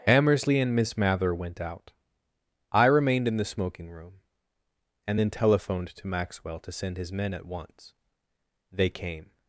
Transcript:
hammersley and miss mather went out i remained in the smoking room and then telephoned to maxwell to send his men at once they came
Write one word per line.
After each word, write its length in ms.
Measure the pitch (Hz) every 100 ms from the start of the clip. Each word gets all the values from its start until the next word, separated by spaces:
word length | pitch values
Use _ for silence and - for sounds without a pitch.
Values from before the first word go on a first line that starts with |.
| -
hammersley 520 | 127 147 143 143 139
and 160 | 127
miss 220 | 120 113 -
mather 360 | 98 95 92
went 280 | 87 87 82
out 300 | 85 85 - _ _ _ _ _ _ _ _
i 140 | 104
remained 420 | 123 147 139 127 120
in 100 | 110
the 80 |
smoking 440 | 104 - 92 - 85
room 260 | 82 87 95 _ _ _ _ _ _ _ _ -
and 120 | 107
then 120 | 107
telephoned 580 | - 110 101 - 92 87
to 200 | - 95
maxwell 520 | 90 87 - 82 80
to 120 | -
send 260 | - 95 92
his 140 | 87
men 220 | 98 101
at 120 | 90 82
once 480 | 90 - _ - _ _ _ _ _ _ _ _
they 180 | 92 92
came 420 | - 90 80 - _